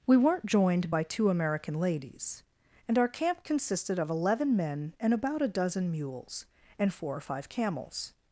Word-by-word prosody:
We 260 0 +10
weren't 300 0 +4
joined 180 -4 +3
by 160 -2 +1
two 205 +5 +2
American 155 -3 0
ladies, 155 -6 -2 0.4
and 235 +1 +3
our 245 0 +6
camp 345 +7 -2
consisted 195 - +1
of 160 -1 -1
eleven 215 - +2
men 150 -3 -3
and 225 0 +3
about 270 +6 0
a 275 - +3
dozen 185 -2 -1
mules, 140 -5 -6 0.3
and 200 -3 +2
four 150 -4 -6
or - - -7
five 140 0 -7
camels. 225 -5 -3
185 Hz, 175 wpm, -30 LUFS, 160-235 Hz, 0.4 s, We